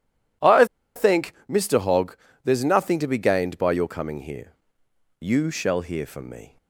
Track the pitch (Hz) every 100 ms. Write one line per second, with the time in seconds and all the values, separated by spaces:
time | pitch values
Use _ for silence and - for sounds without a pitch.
0 | _ _ _ _ 160 220 233 _ _ -
1 | 208 175 - _ - 190 196 120 95 90
2 | 92 - _ _ 127 131 139 190 185 165
3 | 143 127 101 95 90 85 90 87 85 85
4 | 78 76 69 67 - _ _ _ _ _
5 | _ _ 85 127 160 - 95 90 85 82
6 | 71 - 64 60 55 _